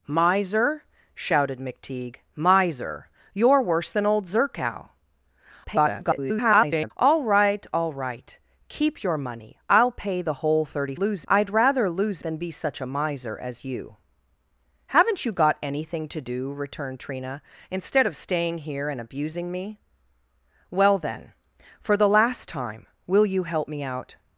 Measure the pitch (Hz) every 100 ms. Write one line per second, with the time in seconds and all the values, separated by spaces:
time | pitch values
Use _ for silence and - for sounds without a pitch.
0 | - 156 170 196 190 214 254 302 _ _
1 | _ - - 160 139 127 131 - - 127
2 | 123 - _ - 170 190 185 127 90 73
3 | - _ _ 190 233 277 208 165 165 214
4 | 208 214 180 202 277 - 123 104 - _
5 | _ _ _ _ _ - - 160 151 104
6 | 170 147 135 220 233 208 185 156 - -
7 | 269 320 240 202 202 202 - 165 165 135
8 | 131 120 - - _ _ _ - 302 302
9 | 185 151 131 117 113 - - 202 247 240
10 | 208 180 165 143 156 156 156 147 139 135
11 | 202 196 - 202 196 208 254 269 196 170
12 | 214 175 165 156 170 - 156 - 127 143
13 | 151 139 123 107 127 120 135 120 58 104
14 | _ _ _ _ _ _ _ _ _ 285
15 | 415 403 240 175 156 - 143 143 156 160
16 | 156 151 127 123 135 143 139 - 139 131
17 | - 131 131 143 _ - - 190 - 269
18 | 220 147 - 175 170 165 151 139 147 131
19 | 117 135 151 170 175 180 196 208 _ _
20 | _ _ _ _ _ _ _ 180 196 196
21 | 151 113 - _ _ _ - _ - 202
22 | 202 208 240 240 - 160 120 107 - _
23 | - 196 208 190 165 165 147 147 139 127
24 | - - _